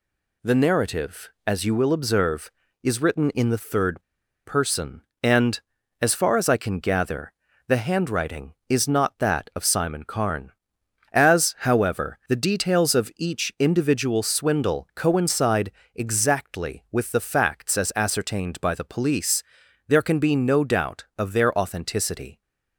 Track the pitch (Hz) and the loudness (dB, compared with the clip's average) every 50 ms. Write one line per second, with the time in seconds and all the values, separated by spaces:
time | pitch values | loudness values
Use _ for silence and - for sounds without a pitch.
0 | _ _ _ _ _ _ _ _ - 110 123 127 139 160 185 165 110 - - 82 | _ _ _ _ _ _ _ _ -2 2 2 4 4 4 2 0 0 -2 -4 -6
1 | 73 71 - - - - _ _ _ 107 104 90 95 107 110 113 131 139 160 160 | -6 -6 -10 -18 -20 -20 _ _ _ -4 -2 -2 0 -2 0 0 2 0 0 -2
2 | 139 113 113 104 90 82 78 76 - - _ _ _ _ _ _ - 127 117 117 | 0 0 2 2 2 2 0 -4 -8 -18 _ _ _ _ _ _ -4 -4 -2 0
3 | 143 170 - 160 151 143 - 127 120 117 113 110 - - - 107 95 92 85 - | 0 0 2 2 0 0 0 0 0 0 0 -2 -4 -4 -2 0 0 0 -2 -6
4 | _ _ _ _ _ _ _ _ _ - - 143 139 - - - 82 67 67 78 | _ _ _ _ _ _ _ _ _ -2 -2 0 0 0 -2 -4 -6 -8 -12 -18
5 | _ _ _ _ - 120 120 120 120 120 113 - _ _ _ _ _ _ _ _ | _ _ _ _ 2 4 4 4 4 2 0 -4 _ _ _ _ _ _ _ _
6 | 120 113 - - - 180 226 226 - - 131 107 - 113 95 87 - 101 95 92 | -2 -2 0 0 0 2 2 2 2 2 0 0 0 -4 -6 -2 0 0 0 0
7 | 90 - 80 71 - - _ _ _ _ _ _ _ - 127 120 110 147 185 190 | 0 -2 -4 -10 -10 -14 _ _ _ _ _ _ _ 0 0 0 0 -2 -2 -2
8 | 185 139 107 90 80 82 85 76 67 69 _ _ _ _ 127 123 - 143 143 143 | -2 -2 -2 -4 -4 -4 -8 -10 -12 -14 _ _ _ _ 0 2 2 2 2 2
9 | 139 - _ _ 127 110 87 76 - - _ 90 - - - 101 85 82 76 73 | 2 0 _ _ 0 0 0 -2 -4 -8 _ -6 -4 -2 0 0 -2 -2 -6 -10
10 | 76 - - 107 107 98 82 71 67 69 _ _ _ _ _ _ _ _ _ _ | -12 -8 -4 -4 -2 -2 -4 -6 -8 -14 _ _ _ _ _ _ _ _ _ _
11 | _ _ - 127 143 156 170 170 160 - - - - 127 123 113 101 92 82 - | _ _ 2 4 6 6 6 6 2 -2 -2 -2 0 2 4 4 4 2 0 -4
12 | 73 - - _ _ - 127 120 123 190 208 190 - 180 185 175 170 151 - 127 | -6 -8 -8 _ _ -4 -2 -2 0 -2 -2 -2 0 0 2 2 2 4 2 2
13 | 107 - - - 165 170 165 - - - _ _ 135 151 175 175 151 143 143 120 | 0 0 -6 -6 -6 -6 -4 -4 -6 -8 _ _ 2 2 2 2 2 2 0 2
14 | 135 127 117 110 110 - - - 139 151 151 151 127 101 78 69 69 _ _ - | 0 0 0 0 0 -2 -4 -2 0 0 0 2 0 0 -2 -2 -6 _ _ -2
15 | - 165 170 185 180 165 - - 143 117 110 107 101 98 _ _ _ _ _ - | 0 2 2 2 0 0 0 0 2 2 2 2 0 -2 _ _ _ _ _ -8
16 | 117 113 107 107 107 135 143 131 - _ - 95 85 73 67 76 _ _ - 120 | -6 -4 -2 0 2 2 0 0 -2 _ -8 -8 -8 -8 -8 -12 _ _ -2 -2
17 | 120 - - 117 - - - 143 120 78 73 _ - - - 104 95 - - 107 | -2 0 -2 -4 -4 0 0 2 2 2 -2 _ -6 -4 -2 -2 -2 -2 -2 -2
18 | 107 101 - 104 98 - 113 101 92 90 85 - - 90 85 - - _ - 120 | -2 -2 -2 -4 -4 -4 -4 -4 -4 -6 -6 -2 -2 -2 -2 -2 -8 _ -6 -4
19 | 123 147 147 95 - - - - - _ _ _ _ _ _ _ _ - 135 156 | -2 -2 -2 -2 -2 -2 -4 -4 -4 _ _ _ _ _ _ _ _ 2 2 2
20 | - - 160 151 143 151 147 139 123 123 139 147 151 123 123 98 76 64 - - | 4 2 0 2 2 2 2 2 2 2 2 2 2 2 0 0 0 -2 -8 -14
21 | - _ _ - 104 98 95 117 117 117 - 101 95 - - 87 82 - - 107 | -20 _ _ -6 -6 -2 2 2 2 2 2 0 -2 -2 -4 -8 -8 -4 -4 -4
22 | - - 87 - 65 67 76 _ _ _ _ _ _ _ _ | -2 -2 -6 -8 -10 -16 -18 _ _ _ _ _ _ _ _